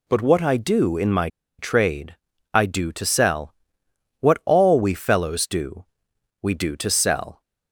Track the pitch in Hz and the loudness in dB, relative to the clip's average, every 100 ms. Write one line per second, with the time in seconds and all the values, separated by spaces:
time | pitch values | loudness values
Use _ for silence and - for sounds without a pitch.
0 | _ 120 123 170 165 127 113 220 107 82 | _ -2 2 2 2 -2 0 0 0 0
1 | 101 95 85 _ _ _ - 120 101 71 | 0 0 -2 _ _ _ -2 0 0 -2
2 | 71 - _ _ _ 107 104 95 85 - | -14 -20 _ _ _ 0 0 -2 -4 -6
3 | 95 - 110 76 73 _ _ _ _ _ | -4 2 2 0 -8 _ _ _ _ _
4 | _ _ 139 160 - 165 190 151 101 90 | _ _ 0 2 2 4 6 4 2 -2
5 | - 101 82 85 - 90 69 82 - _ | 0 0 0 -4 -4 -4 -6 -12 -20 _
6 | _ _ _ _ 101 87 82 73 104 - | _ _ _ _ -6 -2 -4 -4 -4 0
7 | - 76 - - _ _ _ | 0 -2 -6 -18 _ _ _